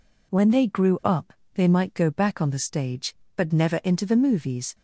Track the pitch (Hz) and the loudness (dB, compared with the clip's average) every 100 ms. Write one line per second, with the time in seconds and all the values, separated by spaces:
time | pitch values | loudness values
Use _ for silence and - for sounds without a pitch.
0 | _ _ _ 190 214 254 247 - 190 180 | _ _ _ 2 4 4 0 2 2 2
1 | 202 165 - _ _ - 180 180 185 - | 0 -2 -4 _ _ 0 2 2 0 -2
2 | 165 151 202 - 147 135 - 156 131 127 | -2 0 -4 -2 -4 -4 -6 -6 -6 -8
3 | - _ - - 170 160 160 165 185 180 | -10 _ -12 -4 0 2 2 0 -2 -2
4 | 202 226 277 202 139 123 127 - | 0 2 2 0 -2 -6 -10 -14